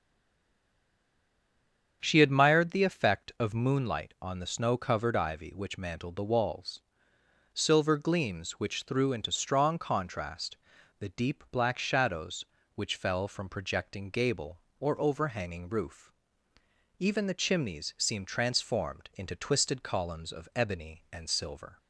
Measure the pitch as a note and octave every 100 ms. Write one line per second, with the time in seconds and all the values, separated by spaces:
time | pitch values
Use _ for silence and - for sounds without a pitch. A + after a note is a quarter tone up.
0 | _ _ _ _ _ _ _ _ _ _
1 | _ _ _ _ _ _ _ _ _ _
2 | - D#3+ D3 C3+ C#3+ D#3+ E3+ F#3+ F#3+ -
3 | A2 G2 - - A2+ A2+ B2 C#3 A#2+ D#2
4 | - _ F#2 F2+ F#2 - A#2 B2 - A2+
5 | A#2 A2+ D#2+ D#2 D#2+ F2+ G2 - F2+ E2
6 | F2 F2 G#2 A#2 G2 - - - _ _
7 | _ _ _ _ _ - - D#3 D3+ D3+
8 | E3 F3 B2 E2+ E2 - G#2 - - C3
9 | C3+ A#2+ - - - C#3 D3 E3 - A2
10 | F2+ - D3+ E2 - - _ - - _
11 | G#2 - B2 - - B2+ A#2+ B2 - C#3
12 | B2 E2+ E2 - - _ _ - G2+ -
13 | G2 F#2 G2 - F#2+ G2+ F#2 F#2+ - G2+
14 | G2 A#2 B2 G2+ D2+ - _ _ C#3 C#3+
15 | D3 C3+ C#3 G#2 F2 E2+ F2 A2 D#2+ -
16 | - _ _ _ _ _ _ _ _ _
17 | F#3 G#3+ G3+ F3+ - F#3 A#2+ D2+ - -
18 | - G#2+ F#2+ - A#2+ B2 - A2+ D#2 C2+
19 | - - F#2 F2 - C#3 - C3+ - G2+
20 | E2+ D#2+ E2 - - B2 A2 F2+ D#2 D#2+
21 | _ F2 E2 - E2+ D2 - -